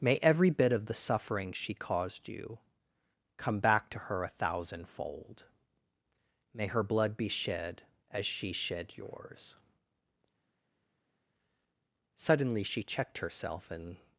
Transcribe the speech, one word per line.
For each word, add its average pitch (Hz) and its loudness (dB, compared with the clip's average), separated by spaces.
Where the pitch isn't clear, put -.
May 127 6
every 160 8
bit 127 6
of 110 0
the - -2
suffering 104 0
she - -6
caused 92 -4
you - -10
come 107 0
back 107 4
to 117 -8
her 92 -2
a 87 -6
thousandfold. 85 -6
May 110 -2
her 110 0
blood 107 2
be 110 0
shed 87 -4
as 101 -4
she - -4
shed - -6
yours." - -12
Suddenly 131 2
she - -2
checked - -6
herself - -4
and 85 -10